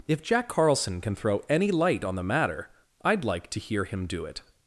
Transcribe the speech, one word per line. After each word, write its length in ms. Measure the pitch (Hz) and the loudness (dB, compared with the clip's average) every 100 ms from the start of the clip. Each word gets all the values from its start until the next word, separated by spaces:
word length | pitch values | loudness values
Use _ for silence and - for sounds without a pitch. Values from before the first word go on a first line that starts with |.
| - | -2
If 140 | 151 | -2
Jack 280 | - 233 240 | 2 0 0
Carlson 540 | - 160 135 - 90 | 4 4 4 0 -4
can 160 | 110 | -4
throw 280 | 98 110 101 - | 0 0 0 2
any 220 | 156 202 | 2 2
light 320 | 170 180 101 | 2 2 2
on 120 | 98 92 | -2 -4
the 80 | |
matter, 460 | 92 139 120 82 - _ _ _ | -2 0 0 -4 -12 _ _ _
I'd 220 | 175 208 | -2 0
like 260 | 123 87 - | -2 -4 -6
to 80 | 107 | -10
hear 260 | - 104 92 | -4 -4 -2
him 220 | 98 90 | -4 -4
do 180 | 87 | -6
it." 160 | 78 - _ _ | -8 -12 _ _